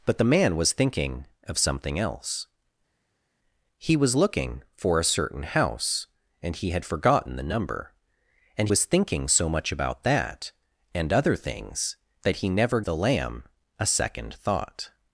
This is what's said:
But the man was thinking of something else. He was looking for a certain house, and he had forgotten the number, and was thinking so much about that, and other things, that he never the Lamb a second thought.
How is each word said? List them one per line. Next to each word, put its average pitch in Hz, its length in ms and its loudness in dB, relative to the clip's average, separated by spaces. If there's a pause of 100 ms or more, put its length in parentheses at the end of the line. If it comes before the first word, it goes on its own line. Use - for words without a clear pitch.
But 117 120 2
the 117 60 4
man 127 320 4
was 82 180 2
thinking 71 520 -2 (220)
of - 100 -4
something 69 420 0
else. - 480 -6 (1300)
He 160 180 4
was 135 200 4
looking 67 460 0 (140)
for 85 220 2
a 82 60 2
certain - 380 0
house, - 640 -2 (360)
and - 140 -4
he 92 140 -2
had 87 160 -2
forgotten 85 500 0
the 64 60 -8
number, - 500 -4 (640)
and 107 120 0
was 101 200 2
thinking 104 420 0
so 82 220 2
much 80 220 -2
about 69 320 -4
that, - 480 -2 (440)
and 82 180 0
other 139 220 4
things, - 640 -8 (260)
that 95 140 0
he 101 120 -2
never 110 340 2
the 85 140 -2
Lamb 76 480 -2 (340)
a 107 80 0
second 113 480 -4
thought. - 560 -4 (240)